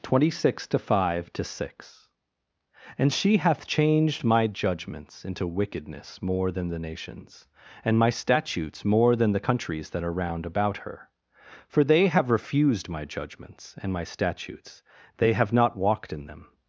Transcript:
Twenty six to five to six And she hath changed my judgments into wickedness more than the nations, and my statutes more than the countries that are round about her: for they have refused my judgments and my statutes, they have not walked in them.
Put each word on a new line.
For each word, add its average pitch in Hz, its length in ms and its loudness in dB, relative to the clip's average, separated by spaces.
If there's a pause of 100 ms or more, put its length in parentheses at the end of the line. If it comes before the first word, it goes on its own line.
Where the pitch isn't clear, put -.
Twenty 147 440 0
six - 220 0
to - 120 0
five 87 540 0
to 98 100 -4
six - 640 -12 (880)
And 135 160 2
she 208 240 2
hath 160 320 0
changed 156 580 2
my 113 220 4
judgments 90 760 -4
into 92 220 -4
wickedness 80 760 -6
more 92 280 0
than 90 180 -4
the 85 100 -6
nations, - 720 -12 (360)
and 113 140 4
my 117 100 6
statutes - 760 0
more 113 320 4
than 110 160 2
the 98 80 0
countries 80 520 -4
that 85 140 -4
are 85 80 -2
round 85 320 -4
about 101 340 -2
her: - 300 -14 (580)
for - 160 2
they 160 260 6
have 147 200 2
refused 123 600 2
my 78 160 -6
judgments - 720 -12
and 95 120 -4
my 87 140 -2
statutes, - 760 -6 (340)
they 113 160 4
have 107 180 2
not 120 260 4
walked 101 360 -2
in 73 140 -8
them. 76 240 -18 (200)